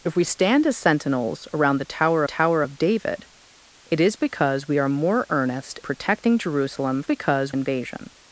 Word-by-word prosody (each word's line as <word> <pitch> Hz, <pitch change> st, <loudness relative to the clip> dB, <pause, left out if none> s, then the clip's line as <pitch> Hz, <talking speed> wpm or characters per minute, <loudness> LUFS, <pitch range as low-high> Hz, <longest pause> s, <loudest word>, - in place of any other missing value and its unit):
If 175 Hz, -2 st, -4 dB
we 175 Hz, -, +4 dB
stand 235 Hz, -, +3 dB
as 280 Hz, -6 st, +1 dB
sentinels 140 Hz, -8 st, 0 dB
around 140 Hz, -3 st, +2 dB
the 135 Hz, -, -6 dB
tower 160 Hz, -1 st, +1 dB
tower 160 Hz, +2 st, +2 dB
of 140 Hz, -1 st, -3 dB
David, 200 Hz, +8 st, -1 dB, 0.6 s
it 165 Hz, -, -1 dB
is 195 Hz, +6 st, +3 dB
because 145 Hz, -, -1 dB
we 145 Hz, -1 st, 0 dB
are 140 Hz, -1 st, +2 dB
more 170 Hz, -, +1 dB
earnest 135 Hz, -2 st, -2 dB
protecting 210 Hz, -, 0 dB
Jerusalem 135 Hz, -5 st, -2 dB
because 145 Hz, -, -1 dB
invasion. 135 Hz, -2 st, -5 dB
150 Hz, 160 wpm, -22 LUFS, 135-180 Hz, 0.6 s, we